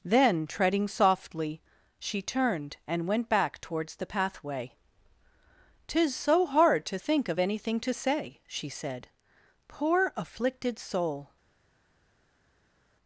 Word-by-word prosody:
Then 205 - +5
treading 200 +4 +2
softly 185 -7 +1 0.4
she 205 -2 -3
turned 195 - -1
and 170 +2 -2
went 225 +4 0
back 210 -3 +2
towards 160 -1 -6
the 185 - -6
pathway. 145 - -4 1.1
"'Tis 320 -5 +2
so 320 +6 +4
hard 300 - +6
to 190 - -3
think 270 +3 0
of 170 +2 0
anything 215 +4 0
to 255 0 -2
say," 280 +5 -2
she 150 - -6
said. 130 -3 -8 0.6
"Poor 355 +5 +2
afflicted 250 -1 -3
soul!" 150 -7 -3
200 Hz, 115 wpm, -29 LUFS, 160-255 Hz, 1.1 s, hard